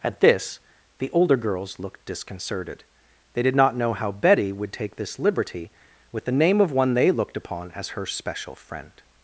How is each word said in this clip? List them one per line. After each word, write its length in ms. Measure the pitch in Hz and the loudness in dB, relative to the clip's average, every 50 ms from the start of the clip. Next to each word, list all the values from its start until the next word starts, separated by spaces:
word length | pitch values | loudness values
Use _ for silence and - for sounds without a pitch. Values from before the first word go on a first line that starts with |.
| - | -4
At 180 | 120 - - | -4 0 6
this 380 | - 165 107 95 - - - - _ _ _ _ _ _ _ _ | 6 6 6 4 -2 -10 -14 -16 _ _ _ _ _ _ _ _
the 100 | 135 - | -8 0
older 260 | - 170 180 170 139 | 2 2 4 4 4
girls 420 | 120 107 107 95 90 98 95 - - | 2 2 -2 -2 -2 -4 -8 -10 -10
looked 260 | 95 95 - _ _ | -10 -10 -10 _ _
disconcerted. 800 | - 90 - - - 101 90 - - 110 95 90 82 73 - - _ _ _ _ _ _ _ _ _ _ | -10 -10 -10 -10 -12 -12 -12 -8 -6 -6 -6 -6 -8 -10 -12 -16 _ _ _ _ _ _ _ _ _ _
They 80 | 123 | 0
did 140 | 123 131 131 | 0 2 4
not 200 | 135 135 135 120 | 4 4 4 4
know 180 | 123 120 117 107 | 0 0 0 0
how 180 | - 113 104 | -2 -4 -6
Betty 400 | 101 101 165 175 202 135 104 98 | -4 2 4 4 4 4 4 -2
would 220 | 98 98 104 101 - | -2 -4 -6 -8 -6
take 220 | - 110 104 - | -8 -8 -8 -6
this 220 | - 104 - - | -8 -10 -8 -6
liberty 540 | - 139 104 101 120 107 - - 87 82 - _ _ - _ _ _ _ _ | -2 -2 0 0 0 -4 -4 -6 -10 -10 -10 _ _ -20 _ _ _ _ _
with 160 | - 113 - | -10 -6 -2
the 60 | - | 0
name 280 | 127 135 151 175 202 208 | 2 4 4 4 4 4
of 120 | 202 165 | 2 2
one 220 | 143 131 131 127 123 | 2 2 2 2 4
they 180 | 120 135 180 | 4 4 4
looked 260 | 165 113 104 - - | 2 2 -2 -2 -4
upon 340 | 107 - - 90 87 90 90 | -10 -8 -8 -8 -8 -8 -10
as 180 | - 98 95 - | -10 -10 -10 -8
her 160 | - 104 98 | -8 -8 -8
special 500 | - - - - - 82 - - - 65 | -8 -8 -8 -8 -8 -8 -8 -10 -12 -14
friend. 360 | - - - 80 78 71 78 _ - _ _ _ _ | -16 -14 -12 -12 -12 -12 -14 _ -20 _ _ _ _